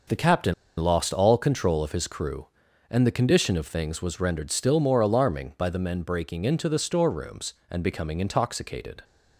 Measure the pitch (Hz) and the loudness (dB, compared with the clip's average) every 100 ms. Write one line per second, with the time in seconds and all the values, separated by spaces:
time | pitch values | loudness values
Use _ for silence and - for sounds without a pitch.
0 | - 113 165 175 101 85 _ - 85 85 | -2 0 4 4 2 -2 _ -2 2 2
1 | - - 101 117 147 135 92 78 78 90 | 2 4 6 6 2 2 2 2 0 -4
2 | - - 73 69 - _ _ _ _ 120 | -6 -6 -6 -6 -12 _ _ _ _ 2
3 | 123 - 127 180 - 87 76 82 78 80 | 2 2 4 4 4 0 -2 -4 -4 -4
4 | 90 - 90 80 71 - 123 156 139 127 | -6 -2 -2 -2 -4 -2 2 2 2 2
5 | 107 117 135 71 71 - 90 90 90 90 | 4 2 2 -2 -8 -4 -2 -2 -2 -4
6 | 82 87 85 85 104 160 165 151 - 175 | -2 -4 -4 -4 -2 0 0 -2 0 0
7 | 170 80 - - - - _ 87 87 - | 0 -2 -8 -10 -12 -14 _ -4 -2 -4
8 | 80 80 101 139 117 - - 64 55 - | -4 -2 0 0 -2 -4 -8 -10 -10 -14
9 | - _ _ | -20 _ _